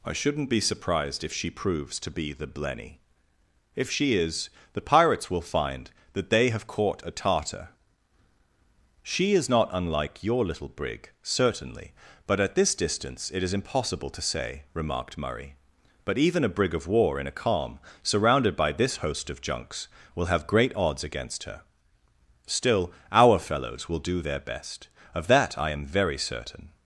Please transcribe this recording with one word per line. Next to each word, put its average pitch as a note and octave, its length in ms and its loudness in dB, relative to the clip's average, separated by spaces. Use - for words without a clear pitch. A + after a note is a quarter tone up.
"I E2 100 -8
shouldn't C#3+ 360 -2
be A2+ 120 4
surprised D#2 600 -2
if D#2 80 -6
she - 200 -4
proves D#2 480 -4
to - 100 -8
be D#2 240 -6
the C#2+ 140 -8
Blenny. C2+ 500 -8
If C3 140 -2
she C#3+ 260 2
is, E2 340 0
the - 80 -6
pirates D3+ 480 4
will F2 120 -2
find C2+ 500 -2
that F#2+ 160 -4
they A#2 200 6
have A2 180 -4
caught - 380 -2
a E2+ 60 -6
Tartar." - 580 -2
"She G3 300 2
is E3+ 140 4
not A#2+ 240 4
unlike E2 520 -2
your A#2 200 0
little D#2 260 -4
brig, A#1+ 420 -10
certainly, - 720 -2
but G2 140 2
at G2 160 0
this F#3+ 180 4
distance - 580 -4
it F#2 120 -2
is F2+ 100 0
impossible G2 560 -4
to - 120 -12
say," C#2 420 -6
remarked D2 460 -6
Murray. C2 360 -10
"But G2+ 140 0
even E3 260 4
a A2 60 2
brig F#2 240 2
of D#2+ 140 -4
war F2 320 4
in C#2 80 -6
a C#2+ 40 -8
calm, D2+ 480 -2
surrounded A2 540 4
by D2+ 160 2
this A2+ 260 0
host - 320 -4
of D2 120 -10
junks, - 460 -8
will F2 100 0
have E2+ 220 0
great A#2 280 2
odds D#2+ 280 0
against C2+ 400 -8
her; - 180 -12
still, G2 440 2
our A2+ 260 8
fellows B1+ 500 -6
will E2 120 -2
do F2 240 -2
their C#2+ 160 -2
best - 480 -10
of E2+ 140 -4
that B2+ 320 4
I D#2 100 0
am D2 160 -4
very D#2 320 2
certain." - 540 -8